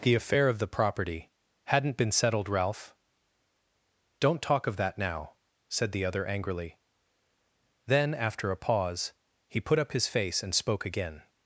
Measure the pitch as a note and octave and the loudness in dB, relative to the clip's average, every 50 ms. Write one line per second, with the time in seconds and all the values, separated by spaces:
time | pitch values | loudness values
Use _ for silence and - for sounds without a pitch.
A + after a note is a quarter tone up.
0 | - B2+ A#2+ A2+ - - D3+ C#3+ C#3+ C3 A#2 G#2+ G#2+ F#2+ - - A2 G2+ - - | 4 4 4 4 2 2 4 4 4 4 2 0 -2 -2 2 0 0 2 2 -2
1 | F#2+ F2 E2 E2 - _ _ _ _ _ _ _ _ - C3+ C#3+ C3+ D3 B2 - | -4 -4 -4 -8 -10 _ _ _ _ _ _ _ _ 2 2 2 2 0 0 0
2 | B2 G#2+ G#2 - - A#2 A2 G#2+ G2 G2+ G2+ F#2+ F2+ F#2+ G#2+ - - - _ _ | 0 2 2 2 2 2 2 0 -2 0 0 0 0 0 -2 -6 -14 -20 _ _
3 | _ _ _ _ _ _ _ _ _ _ _ _ _ _ _ _ _ _ _ _ | _ _ _ _ _ _ _ _ _ _ _ _ _ _ _ _ _ _ _ _
4 | _ _ _ _ C#3+ C#3 E3+ D#3+ - - D3 C3 - A#2+ G#2 F#2+ G2 F#2+ - - | _ _ _ _ 2 2 2 2 0 0 0 0 0 -2 -2 0 -2 -2 -2 -2
5 | G2 F#2 E2 D#2 D2 - - _ _ _ _ _ _ _ - - A#2+ G#2+ G#2+ G2 | -2 -2 -2 -4 -8 -10 -16 _ _ _ _ _ _ _ -2 -2 -2 0 0 -2
6 | F#2+ F#2 F#2 G2 F#2 - G2+ G2+ F#2 F#2+ F#2 F2 E2+ E2 - _ _ _ _ _ | -2 0 -2 -2 -2 -2 -4 -4 -4 -4 -6 -6 -6 -10 -12 _ _ _ _ _
7 | _ _ _ _ _ _ _ _ _ _ _ _ _ _ _ _ _ A2 B2+ C#3+ | _ _ _ _ _ _ _ _ _ _ _ _ _ _ _ _ _ 2 2 4
8 | D3 D3 D3+ B2+ A#2 A2 - - - G2 F#2+ - - - A#2 G#2 F#2 F2 F2+ F2+ | 4 2 -2 -2 -2 -2 -2 -2 -2 -4 -4 -2 0 0 2 2 2 -2 -2 -6
9 | - - _ _ _ _ _ _ _ _ - A#2+ - - D#3 D#3 D3 - - B2+ | -8 -8 _ _ _ _ _ _ _ _ -6 -6 0 2 0 0 0 -2 -2 -2
10 | - - - A#2+ G2+ F2+ - - - G2 - - - - G#2+ G2 - G2 F2+ G#2 | -2 0 0 -2 -2 0 -4 -4 -4 -2 -2 0 0 0 -2 0 -2 -4 -4 -4
11 | F#2 E2 D#2 D2+ - _ _ _ _ | -4 -6 -8 -14 -20 _ _ _ _